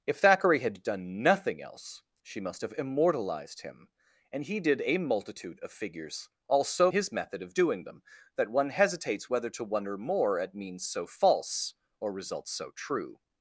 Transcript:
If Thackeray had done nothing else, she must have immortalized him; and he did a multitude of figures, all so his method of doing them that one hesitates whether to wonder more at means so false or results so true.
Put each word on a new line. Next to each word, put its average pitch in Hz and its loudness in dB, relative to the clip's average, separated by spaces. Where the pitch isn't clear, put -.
If 156 0
Thackeray 190 6
had 104 -2
done 92 -4
nothing 135 2
else, - -14
she - -10
must 90 -6
have - -6
immortalized 135 0
him; 65 -14
and 143 -6
he 202 -4
did 151 4
a 147 2
multitude 110 -2
of - -12
figures, 80 -10
all 139 4
so 180 4
his 185 0
method 92 -4
of 90 -12
doing 139 2
them - -16
that 117 0
one 139 2
hesitates 170 0
whether 117 0
to - -8
wonder 101 -2
more 110 0
at 92 -4
means 95 -8
so 87 -6
false - 2
or 107 -4
results 90 -8
so 71 -8
true. 82 -6